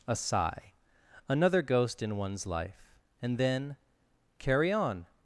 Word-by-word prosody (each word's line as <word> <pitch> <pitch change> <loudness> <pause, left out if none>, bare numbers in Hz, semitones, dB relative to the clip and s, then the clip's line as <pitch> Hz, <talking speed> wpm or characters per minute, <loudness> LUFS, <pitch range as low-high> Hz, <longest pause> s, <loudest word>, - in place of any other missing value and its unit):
A - - +1
sigh, - - -1 0.6
another 180 +7 +5
ghost 125 -6 +1
in 105 -2 -3
one's 100 -1 -5
life, 85 +2 -7 0.3
and 120 0 -2
then, 130 +2 0 0.6
"Carry 145 +7 +3
on!" 120 - -1
125 Hz, 125 wpm, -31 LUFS, 100-140 Hz, 0.6 s, another